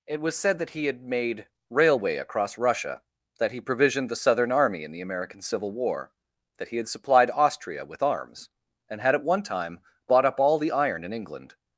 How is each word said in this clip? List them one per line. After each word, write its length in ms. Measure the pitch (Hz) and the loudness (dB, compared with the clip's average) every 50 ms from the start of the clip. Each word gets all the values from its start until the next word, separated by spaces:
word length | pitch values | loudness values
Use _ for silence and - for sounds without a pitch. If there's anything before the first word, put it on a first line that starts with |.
| _ | _
It 140 | - 151 151 | -8 -8 -4
was 160 | 151 160 156 | -2 -4 -2
said 220 | - - 196 190 165 | 0 0 0 0 0
that 120 | 165 - | -4 -6
he 140 | - 156 151 | -4 -4 -4
had 180 | 143 127 123 127 | -4 -4 -4 -6
made 440 | 123 127 123 120 117 113 104 104 _ _ _ _ _ | -4 -4 -2 -2 -2 -4 -6 -10 _ _ _ _ _
railway 480 | 117 139 160 160 143 120 98 90 78 | 2 4 6 6 6 4 2 0 -2
across 400 | 69 71 - - 113 101 104 - | -2 -6 -4 -2 -2 -2 -2 -2
Russia, 440 | 110 120 123 117 - - 71 67 - _ _ _ _ _ _ _ _ | 0 2 2 2 0 -4 -8 -10 -10 _ _ _ _ _ _ _ _
that 120 | 117 104 | -2 -2
he 100 | 123 123 | -2 -6
provisioned 480 | 107 - 127 117 143 135 113 139 131 110 | -4 -4 2 4 4 4 4 0 -4 -4
the 60 | 113 | -6
Southern 360 | - - 135 117 117 120 117 | 0 2 2 4 4 2 2
army 320 | 127 143 143 113 95 80 76 | 4 2 2 2 0 -4 -10
in 80 | 76 | -10
the 100 | 80 85 | -10 -10
American 400 | 92 92 92 90 92 92 95 98 | -8 -6 -6 -6 -8 -8 -12 -14
civil 300 | - - 117 101 104 101 | -6 -6 -4 -4 -4 -6
war, 420 | 101 120 127 110 82 69 65 _ _ _ _ _ _ _ _ _ _ | -4 -4 -2 -2 -2 -4 -8 _ _ _ _ _ _ _ _ _ _
that 120 | _ - - | _ -12 -6
he 80 | 117 | -6
had 120 | 117 113 - | -6 -6 -6
supplied 420 | - - _ 139 135 127 123 123 | -10 -10 _ 4 6 6 6 6
Austria 540 | 120 139 151 143 - - - - 87 69 - | 4 2 2 2 2 -4 -10 -10 -10 -10 -10
with 180 | - - - 139 | -12 -6 -2 -2
arms, 460 | 143 123 76 64 60 57 - - _ _ _ _ _ _ _ _ _ | -2 -2 -2 -6 -12 -16 -20 -20 _ _ _ _ _ _ _ _ _
and 120 | 107 107 | -12 -2
had 140 | 120 131 139 | 0 2 2
at 80 | 147 135 | 2 2
one 200 | 147 180 202 202 | 0 0 0 -2
time 380 | - 104 90 85 85 87 - _ _ _ _ _ | -6 -6 -6 -6 -6 -10 -14 _ _ _ _ _
bought 180 | - 127 127 131 | 4 4 6 6
up 140 | 135 127 - | 4 2 4
all 200 | 135 143 156 151 | 2 2 2 2
the 120 | 151 160 | 0 -2
iron 340 | 117 135 147 131 90 82 82 | 0 0 0 0 -2 -4 -8
in 80 | 90 110 | -8 -8
England. 420 | 117 101 - 73 65 67 - - _ _ _ _ | -10 -10 -12 -14 -14 -14 -18 -20 _ _ _ _